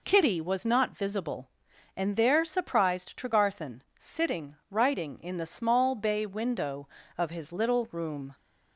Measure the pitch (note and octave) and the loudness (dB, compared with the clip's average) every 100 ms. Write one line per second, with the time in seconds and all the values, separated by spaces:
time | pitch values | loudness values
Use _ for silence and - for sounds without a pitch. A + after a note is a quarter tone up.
0 | - G4+ D#4 F3 D#3+ F#3+ A3+ A#3+ C4 D#3+ | 4 4 6 2 0 0 2 2 2 -2
1 | G3+ G3 D#3 A#2+ B2+ _ _ - _ - | -2 -2 -4 -6 -8 _ _ -20 _ -4
2 | G3 G3+ A#3 D4+ E4 F#4 F4 A#3 F#3+ F3+ | 0 2 4 4 2 -2 0 2 2 0
3 | - - A#3+ G#3+ G3+ - C#3+ A#2+ _ _ | -6 -10 0 2 2 0 -10 -10 _ _
4 | - - D#4+ F3+ C#3+ D3 _ G3+ C4 A3 | -12 -2 -2 -2 -6 -16 _ 2 2 2
5 | D#3 C3 F3 F3+ E3 - A3+ B3 C4 B3 | -6 -8 -6 -4 -4 -4 2 2 2 0
6 | G#3+ G#3 G#3+ G3+ A#3+ A3+ C#3+ C#3 C#3+ - | -2 -2 -2 -2 -2 -2 -2 -4 -10 -20
7 | - - E3 E3+ D3 F3+ A#3 B3 A#3 E3+ | -14 -4 -2 -4 -8 -2 0 0 0 -4
8 | E3 D3 C3+ C#3 _ _ _ | -4 -4 -8 -12 _ _ _